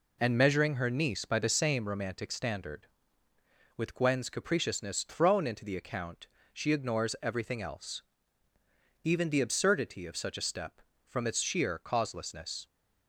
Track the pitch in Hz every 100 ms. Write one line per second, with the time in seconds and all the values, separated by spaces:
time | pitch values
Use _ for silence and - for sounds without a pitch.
0 | _ _ 120 120 139 143 151 131 123 123
1 | 156 95 - 113 110 - 156 135 104 101
2 | 95 92 107 - 123 101 85 76 _ _
3 | _ _ _ _ _ _ _ - 113 -
4 | 127 131 120 - - 170 - - 101 95
5 | - - 170 202 139 107 101 92 - 104
6 | 85 85 - _ _ - 151 151 127 113
7 | 113 - 127 117 113 120 87 69 - -
8 | _ _ _ _ _ _ _ _ _ _
9 | 165 170 170 147 120 - 190 190 117 -
10 | 85 - 98 - - - 85 _ _ _
11 | _ 131 117 - - 185 117 82 - 120
12 | 110 87 - 82 - - - _ _ _